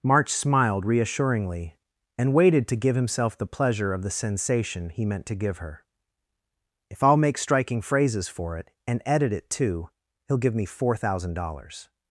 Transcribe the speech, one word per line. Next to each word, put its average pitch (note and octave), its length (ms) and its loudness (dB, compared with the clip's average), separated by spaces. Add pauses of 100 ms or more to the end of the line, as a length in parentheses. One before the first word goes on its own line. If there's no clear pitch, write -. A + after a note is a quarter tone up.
March C3+ 280 4
smiled B2 520 2
reassuringly, G#2+ 920 0 (420)
and C3 160 0
waited D#3+ 340 6
to C3 80 -2
give A#2+ 200 2
himself A#2+ 420 -2
the G#2+ 80 -4
pleasure G#2+ 480 0
of F#2 80 -4
the G2 80 -4
sensation G2+ 800 -2
he A2 160 -4
meant G#2 220 -4
to A2+ 80 -6
give G2 240 -4
her. D#2 260 -12 (1040)
"If - 140 -4
I'll D3 180 6
make D3 160 2
striking B2+ 460 0
phrases C3+ 440 2
for E2 300 -8
it - 140 -12 (160)
and A#2+ 180 -2
edit C#3+ 260 2
it, G2+ 160 -6
too, F2 440 -2 (360)
he'll C3 140 0
give A#2+ 140 0
me G#2+ 100 0
four A#2+ 320 -2
thousand F2+ 380 -2
dollars." D#2+ 540 -10 (200)